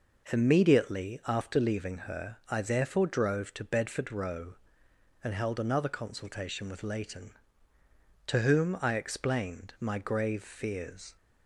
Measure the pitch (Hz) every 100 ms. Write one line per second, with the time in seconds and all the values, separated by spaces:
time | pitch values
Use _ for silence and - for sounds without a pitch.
0 | _ _ - 117 123 165 175 127 - 95
1 | 95 120 - 117 - 147 117 101 90 90
2 | - 87 92 110 - 110 104 120 135 190
3 | 185 - 104 101 101 - 107 117 113 -
4 | 131 107 92 85 85 - - _ _ _
5 | _ _ 117 98 117 117 113 139 143 -
6 | 110 101 101 - 90 - 98 92 107 107
7 | 104 92 98 - _ _ _ _ _ -
8 | _ _ - 123 123 151 165 185 127 113
9 | - - 131 131 95 87 95 - 113 104
10 | - 110 110 107 - - 107 95 82 92
11 | - - _ _